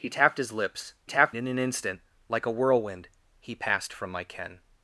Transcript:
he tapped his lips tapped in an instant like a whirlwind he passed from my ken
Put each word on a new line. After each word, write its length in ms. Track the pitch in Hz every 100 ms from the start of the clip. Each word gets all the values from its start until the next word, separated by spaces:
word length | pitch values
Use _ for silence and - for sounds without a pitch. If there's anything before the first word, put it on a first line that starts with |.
he 80 | 123
tapped 300 | 143 143 -
his 120 | 120
lips 440 | 110 98 - - - -
tapped 300 | 131 147 117
in 100 | 127
an 140 | 127
instant 400 | 127 127 101 92 _ _ _
like 160 | 113
a 60 | 120
whirlwind 600 | 113 131 123 107 92 90 _ _ _
he 140 | -
passed 400 | 117 - 98 -
from 160 | - 95
my 140 | 90
ken 360 | 90 - 90 90 _ _